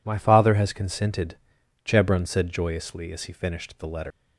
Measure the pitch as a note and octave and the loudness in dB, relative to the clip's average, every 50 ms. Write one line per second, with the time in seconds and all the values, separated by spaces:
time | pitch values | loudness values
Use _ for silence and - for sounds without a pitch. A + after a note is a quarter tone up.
0 | _ G#2+ G#2+ G2+ - - A2 A2 G#2+ A2 G#2+ G#2 G2+ G2 - - G2+ F#2+ - - | _ -6 -6 -2 4 6 6 8 8 6 4 4 2 0 -2 -6 -8 -8 -4 -4
1 | G#2 G#2 G2+ - F2 E2+ - _ _ _ _ _ _ _ _ _ _ - - G#2+ | -4 -4 -2 -4 -6 -6 -8 _ _ _ _ _ _ _ _ _ _ 2 4 4
2 | G2 G2 G2 F2+ F2+ - - F#2+ F2+ F2 - - F2 E2+ E2 E2 - - - F#2 | 4 4 2 0 0 -2 -2 -2 -2 -2 -4 -4 -4 -4 -4 -6 -10 -12 -12 -12
3 | E2+ E2 E2 D#2+ - - E2+ _ - F2+ E2+ D#2 - - - _ - D#2+ E2 D#2+ | -12 -12 -12 -12 -14 -14 -10 _ -6 -6 -6 -6 -12 -16 -14 _ -12 -10 -8 -8
4 | D#2 C#2+ _ _ _ _ _ | -10 -10 _ _ _ _ _